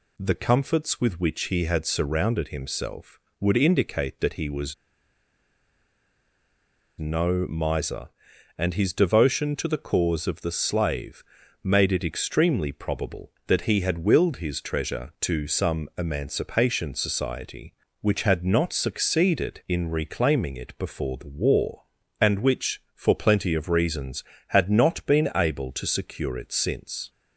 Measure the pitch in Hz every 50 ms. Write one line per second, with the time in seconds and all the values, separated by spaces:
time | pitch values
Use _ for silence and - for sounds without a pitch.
0 | _ _ _ - 95 98 90 - - - 123 135 139 - - 160 151 - - -
1 | 127 117 90 85 87 80 - - - - 95 87 82 80 85 82 78 - - -
2 | 78 71 76 78 90 110 117 101 73 - - 71 67 - - - - 55 50 50
3 | - - - _ _ _ _ _ 98 101 101 120 139 160 185 131 - - - -
4 | 71 67 - _ - 73 - - 80 73 71 71 73 71 - _ _ _ _ _
5 | _ _ _ _ _ _ _ _ _ _ _ _ _ _ _ _ _ _ _ _
6 | _ _ _ _ _ _ _ _ _ _ _ _ _ _ _ _ _ _ _ -
7 | 78 76 80 82 85 87 92 90 90 - - 80 80 78 80 80 76 - 62 53
8 | 57 - _ _ _ - - - _ _ _ - 85 87 85 98 101 90 - -
9 | 101 87 110 110 123 135 - - 147 147 147 - - 151 156 - _ - - -
10 | 85 85 85 80 - 90 82 - - 87 - - - - - 107 107 85 71 62
11 | 53 55 - - - _ _ - - _ _ _ - 92 95 101 101 90 95 85
12 | - 80 - - - - - 151 165 180 147 101 78 71 69 _ - - 73 -
13 | 69 65 69 50 50 - _ _ _ - 95 90 - - 107 101 90 92 85 85
14 | 80 101 120 151 180 175 143 - 82 76 71 - _ - - 71 67 - 67 62
15 | 62 - _ _ - - 87 76 73 76 - - 98 87 80 80 76 - _ -
16 | 87 82 76 73 71 69 - - 80 - - 113 123 123 - - 82 73 67 -
17 | - - - - - 60 60 65 58 - - 58 57 - _ _ _ _ _ _
18 | - 104 101 - - 107 95 85 87 92 98 123 165 180 - - - 113 - -
19 | - - - 160 175 196 165 - 65 60 - - _ - 90 87 87 80 80 80
20 | 78 - - - 120 139 151 127 87 69 67 62 64 - - _ - - - -
21 | 73 67 65 65 - 73 69 73 98 135 131 87 58 50 - - _ _ _ _
22 | _ _ _ _ 110 104 101 98 110 135 135 - - - - - _ _ _ -
23 | - - 95 - - 110 107 98 - 92 80 78 76 87 85 85 85 85 76 78
24 | 67 65 65 - - - - - _ _ - 98 90 98 104 107 131 165 - -
25 | _ - 143 151 156 - - 95 87 80 71 69 67 65 64 - - - - -
26 | 76 - - - 76 67 62 62 60 _ - - - 92 69 50 - - - -
27 | - - _ _ _ _ _